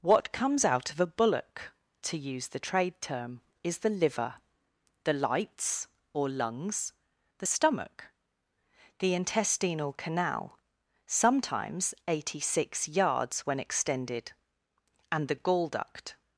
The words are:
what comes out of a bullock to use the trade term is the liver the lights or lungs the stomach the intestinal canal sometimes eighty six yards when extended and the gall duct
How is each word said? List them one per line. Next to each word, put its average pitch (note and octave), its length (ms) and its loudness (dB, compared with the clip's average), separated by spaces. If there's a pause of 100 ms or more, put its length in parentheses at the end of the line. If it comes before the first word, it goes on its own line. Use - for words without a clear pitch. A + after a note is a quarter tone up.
what F#3+ 300 6
comes C4+ 340 2
out B2+ 240 2
of D3+ 100 -8
a F3+ 60 6
bullock - 680 0 (280)
to - 160 -6
use C3+ 300 -6
the - 120 -6
trade F#3 420 0
term B2 400 -6 (220)
is F3 140 -4
the A3 120 0
liver D3+ 480 2 (680)
the D#3 100 2
lights C#3 760 -2 (220)
or C#3+ 160 -2
lungs C3 680 -4 (440)
the - 80 -10
stomach - 640 0 (920)
the F#3 140 2
intestinal F3 760 0
canal D#3+ 680 -4 (480)
sometimes F#3+ 880 2 (140)
eighty D#3 540 -2
six - 260 -4
yards D3+ 540 0
when C#3 180 -2
extended B2+ 720 -4 (800)
and E3 160 0
the D3+ 80 0
gall F3 320 2
duct - 480 -8 (240)